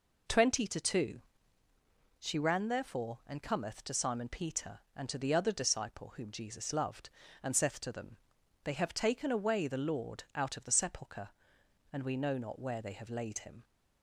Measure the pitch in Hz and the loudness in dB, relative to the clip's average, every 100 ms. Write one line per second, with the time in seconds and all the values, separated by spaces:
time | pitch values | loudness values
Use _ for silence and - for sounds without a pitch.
0 | _ _ - 226 240 - 208 - - 190 | _ _ 4 6 8 6 0 0 2 2
1 | - - - _ _ _ _ _ _ _ | 2 -2 -16 _ _ _ _ _ _ _
2 | _ _ - 156 151 180 214 247 262 127 | _ _ -2 2 4 4 2 0 0 -4
3 | 113 120 - 143 - - 107 - - 135 | -4 -6 -8 -8 0 0 0 -6 -4 0
4 | 131 120 120 - 165 - - 107 _ - | 0 0 -4 -4 -2 -2 -6 -14 _ -8
5 | 135 131 135 160 190 185 127 - 107 - | -4 0 4 4 4 2 2 2 0 -6
6 | 98 - 110 107 107 117 - 151 135 - | -12 -8 -8 -8 -8 -6 -2 0 0 -4
7 | - - - - 135 127 147 - - - | -18 -20 -20 -8 0 4 4 0 -6 -6
8 | 98 113 _ _ _ _ - 143 175 - | -10 -16 _ _ _ _ -6 -2 -2 2
9 | 220 254 294 233 208 220 143 131 147 147 | 2 2 0 2 2 2 2 0 0 0
10 | 117 113 - 151 143 - - - 180 - | -2 -10 -8 -2 -2 -4 2 2 2 -6
11 | - - 101 _ _ _ _ _ _ 143 | -10 -10 -10 _ _ _ _ _ _ -4
12 | 131 131 143 135 113 - 127 117 104 95 | -2 0 0 0 -4 -6 -4 -2 -4 -8
13 | 113 120 117 104 - 110 - _ _ _ | -4 -4 -2 -6 -10 -16 -20 _ _ _